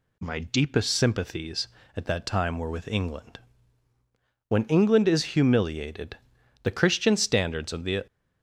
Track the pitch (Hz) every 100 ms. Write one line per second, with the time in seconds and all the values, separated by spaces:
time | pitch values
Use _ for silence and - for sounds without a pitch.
0 | _ _ 85 80 82 - 147 - - -
1 | 127 107 90 85 80 - - _ - -
2 | 82 85 - 101 87 85 82 82 - 104
3 | 90 71 - - _ _ _ _ _ _
4 | _ _ _ _ _ 107 110 156 208 220
5 | 190 160 - 151 135 123 85 80 73 80
6 | 71 - _ _ _ _ - - 185 -
7 | 226 202 - 110 87 80 78 82 90 98
8 | - _ _ _